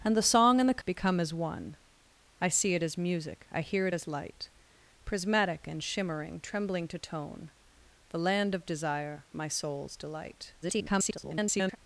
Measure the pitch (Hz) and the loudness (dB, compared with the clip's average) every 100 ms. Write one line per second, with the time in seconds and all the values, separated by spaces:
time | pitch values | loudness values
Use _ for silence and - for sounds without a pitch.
0 | 220 220 208 233 240 254 254 240 - 180 | 4 4 6 8 8 8 4 2 -2 0
1 | 190 180 160 165 160 - - 151 - _ | 2 2 0 -2 -4 -4 -10 -14 -20 _
2 | _ _ _ _ 175 - 202 175 165 180 | _ _ _ _ 0 2 2 2 0 -2
3 | 175 175 151 - - - 151 196 190 170 | 0 -2 -4 -12 -6 -6 -2 0 0 -2
4 | - 147 85 - - - - - - - | -4 -6 -6 -12 -14 -14 -20 -20 -20 -16
5 | - 202 185 214 190 160 - 156 - - | -4 -2 2 2 2 -2 -6 -6 -4 -2
6 | 185 156 156 160 - 208 202 185 165 175 | -2 -4 -6 -10 -6 -4 -2 -2 -4 -8
7 | - 160 147 - 160 - - - - _ | -8 -8 -6 -10 -14 -18 -20 -20 -20 _
8 | _ 165 175 202 202 185 175 156 160 147 | _ 0 2 2 2 -2 -4 -4 -2 -2
9 | 147 147 - 160 151 - 151 143 143 - | -4 -10 -10 -8 -4 -4 -4 -6 -8 -10
10 | 151 156 - - - - 170 214 202 196 | -10 -10 -12 -14 -18 -8 -2 -2 2 2
11 | - - - 160 208 202 190 - | 2 -4 -6 -2 0 2 0 -2